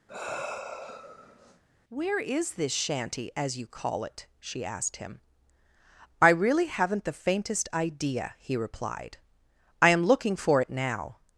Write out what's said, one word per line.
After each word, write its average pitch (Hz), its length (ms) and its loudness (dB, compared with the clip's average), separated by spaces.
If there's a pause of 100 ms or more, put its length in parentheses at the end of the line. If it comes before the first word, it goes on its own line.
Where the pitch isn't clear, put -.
(1900)
"Where 359 300 -4
is 311 360 -4
this 147 180 -2
shanty, 123 640 -4
as 139 200 -4
you 120 120 -10
call - 340 -4
it?" - 240 -12 (140)
she - 240 -10
asked 95 320 -6
him. 107 240 -14 (1000)
"I 165 100 12
really 247 360 4
haven't 196 380 0
the 175 80 -2
faintest 202 600 -2
idea," 151 680 -2
he 131 180 -4
replied. 110 600 -6 (640)
"I 170 100 10
am 170 140 4
looking 214 300 4
for 143 260 4
it 127 120 2
now. 127 480 -4 (200)